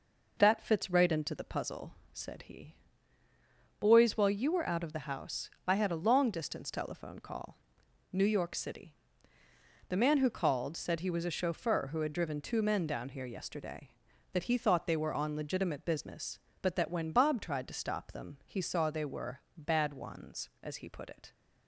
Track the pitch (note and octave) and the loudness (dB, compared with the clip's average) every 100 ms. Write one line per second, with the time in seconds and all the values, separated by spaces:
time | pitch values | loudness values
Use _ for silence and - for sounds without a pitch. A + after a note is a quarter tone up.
0 | _ _ _ _ G#3 A3+ - G#3 - F3 | _ _ _ _ 6 6 2 0 4 4
1 | F3 D#3 D3+ D#3 - D3 - - - - | 6 4 0 -6 -4 -4 -4 -8 -10 -14
2 | - - - - - - D3 - _ _ | -18 -12 -10 -12 -14 -16 -18 -20 _ _
3 | _ _ _ _ _ _ _ _ G#3 A3+ | _ _ _ _ _ _ _ _ 8 8
4 | A#3 - G3+ G3+ C4+ F4 - E3+ E3 D#3 | 8 4 2 2 0 0 0 -2 -4 -6
5 | C#3 C#3 D#3 - - - - G3 G3+ D#3+ | -6 -6 -6 -10 -10 -8 -2 0 0 0
6 | F#3 C4 C4 E3+ - - C#3+ - - - | 4 4 4 -2 -6 -8 -8 -6 -6 -8
7 | E2+ F#2 - - - - _ _ _ _ | -12 -12 -10 -10 -10 -16 _ _ _ _
8 | _ F#3 G3+ G#3 E3+ - - - D#3+ _ | _ 0 2 2 -2 -6 -8 -10 -14 _
9 | _ _ - _ - _ _ - - F#3 | _ _ -20 _ -20 _ _ -20 -2 2
10 | B3+ D4 C4 - D#3+ B2+ C3+ E3+ - E3+ | 4 6 4 4 2 2 -2 -6 -2 -2
11 | F3+ E3+ E3+ - E3+ - A#3 F3+ B2+ D#3+ | 0 -2 -2 0 -2 0 0 0 0 -2
12 | D#3 D#3+ D#3+ D3 - A3+ G#3 G#3 D#3+ B2+ | -2 0 -2 -2 -2 0 2 2 0 -2
13 | B2+ C3+ B2+ G#2 - D3 D2+ - - _ | -4 -8 -8 -8 -10 -8 -8 -10 -14 _
14 | _ _ _ F#3 - A#3+ A3 F3 - D#3+ | _ _ _ -4 0 0 4 2 2 0
15 | D#3 C3+ D3+ D3+ D3+ F3+ F#3 D3 - D#3 | 0 -2 -2 -2 -2 -2 0 -2 -2 -2
16 | - - - - _ _ F#3+ F3+ E3+ E3+ | -4 -10 -12 -12 _ _ -2 0 -2 -2
17 | D#3+ D#3+ D4+ B3+ - C#3 C3 D#3 - E2+ | 2 4 4 2 -2 -6 -6 -8 -4 -4
18 | - - F#2 C#3 _ G3 - F3 D#3 D#3 | -6 -10 -10 -12 _ -4 -2 0 0 -2
19 | D3 C3+ A#2+ - _ - D3 D#3+ D3+ C#3 | -4 -4 -6 -8 _ -12 0 0 0 -4
20 | A2 G2+ - - - _ - - - - | -10 -10 -12 -12 -14 _ -10 -10 -12 -12
21 | - - - _ _ _ | -12 -14 -20 _ _ _